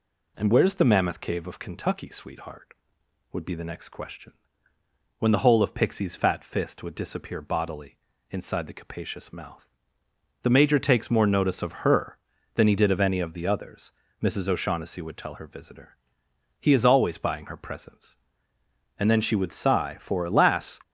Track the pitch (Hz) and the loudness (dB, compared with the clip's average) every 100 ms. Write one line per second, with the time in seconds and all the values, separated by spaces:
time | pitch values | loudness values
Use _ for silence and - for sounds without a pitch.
0 | _ _ _ - 104 120 190 - 139 101 | _ _ _ -4 4 4 4 4 4 4
1 | 90 - - 87 87 - - 87 - - | 2 -4 -4 -4 -6 -10 -12 -6 -4 -4
2 | - - - 67 - - - - _ _ | -10 -14 -14 -14 -16 -18 -20 -20 _ _
3 | _ _ _ - 80 82 82 80 - - | _ _ _ -8 -6 -6 -6 -10 -14 -12
4 | 73 - - _ _ _ _ _ _ _ | -12 -12 -18 _ _ _ _ _ _ _
5 | _ _ 113 101 127 113 101 - 110 - | _ _ 2 4 6 6 2 0 -2 -2
6 | 92 - 98 82 - 101 85 - 87 78 | -6 0 0 0 -6 -6 -6 -8 -10 -8
7 | 85 90 - 80 76 82 82 76 71 _ | -8 -8 -8 -10 -4 -4 -4 -8 -14 _
8 | _ _ _ 95 - 90 78 - - - | _ _ _ -8 -4 -6 -6 -12 -14 -12
9 | 82 - - 87 73 - _ _ _ _ | -10 -12 -14 -14 -16 -18 _ _ _ _
10 | _ _ _ _ 120 127 147 147 - 123 | _ _ _ _ 2 4 4 2 4 2
11 | - 117 104 98 95 - 85 - 139 131 | 2 2 4 4 0 -2 -8 -2 2 2
12 | - - _ _ _ - 107 101 104 92 | 0 -18 _ _ _ 2 2 4 2 4
13 | 98 92 85 85 87 104 - - - _ | 2 0 -4 -4 -2 -2 -4 -18 -20 _
14 | _ _ 120 101 92 90 - 85 85 - | _ _ -2 0 -2 -2 -2 -4 -6 -8
15 | 80 78 - 73 - 78 - - - _ | -10 -10 -12 -12 -14 -16 -16 -20 -20 _
16 | _ _ _ _ _ _ 147 135 123 135 | _ _ _ _ _ _ 2 4 6 4
17 | 98 82 85 76 76 - - 73 - _ | 2 -2 -6 -6 -10 -14 -10 -12 -12 _
18 | - _ _ _ _ _ _ _ _ _ | -20 _ _ _ _ _ _ _ _ _
19 | 104 110 - 104 92 - 135 110 73 73 | 2 2 2 0 -2 -2 0 0 -2 -10
20 | - 95 85 110 175 87 - - _ | -6 -4 0 2 4 2 -6 -16 _